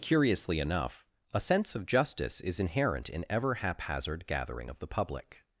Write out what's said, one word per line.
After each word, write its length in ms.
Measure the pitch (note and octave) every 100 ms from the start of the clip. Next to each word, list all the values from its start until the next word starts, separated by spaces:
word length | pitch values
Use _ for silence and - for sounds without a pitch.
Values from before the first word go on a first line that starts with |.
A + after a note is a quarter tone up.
Curiously 580 | - D#3+ C3+ F#2 - D#2+
enough, 460 | D2 F2+ B1+ - _ _ _
a 80 | G#2+
sense 340 | - F#3+ G#3+
of 100 | A#2+
justice 540 | F#2 B2 D3 - B1+ -
is 220 | - F2
inherent 480 | F#2 C3+ C#3 C#2 -
in 160 | D#2+ -
ever 260 | A2 C3+
haphazard 680 | A#2+ F#2+ E2+ - C#2+ - D#2+ -
gathering 440 | C#2+ B1 A#1+ A#1+
of 100 | C#2
the 80 | -
public. 600 | - F#2+ C2+ - - _ _